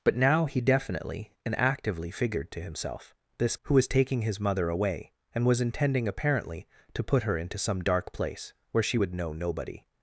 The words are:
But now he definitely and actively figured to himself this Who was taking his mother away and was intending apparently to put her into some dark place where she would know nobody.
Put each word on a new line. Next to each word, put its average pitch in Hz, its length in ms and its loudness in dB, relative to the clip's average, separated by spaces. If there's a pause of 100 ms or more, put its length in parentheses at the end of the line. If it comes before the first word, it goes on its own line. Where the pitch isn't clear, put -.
But - 120 4
now 143 300 4
he 135 160 0
definitely - 680 0 (140)
and 110 140 -2
actively 92 520 -2
figured 107 400 -2
to 82 100 -8
himself 78 520 -8 (240)
this 120 280 0
Who 143 100 2
was 131 120 6
taking 131 360 2
his 104 180 -2
mother 95 300 0
away 92 420 -2 (220)
and 120 100 2
was 123 160 4
intending 123 480 0
apparently 101 580 -2 (280)
to - 80 -2
put 123 220 2
her 98 120 0
into 85 220 -4
some 92 260 -2
dark 92 280 0
place - 420 -6 (180)
where 113 100 2
she - 160 0
would 95 160 0
know 85 200 -4
nobody. 80 520 -4 (180)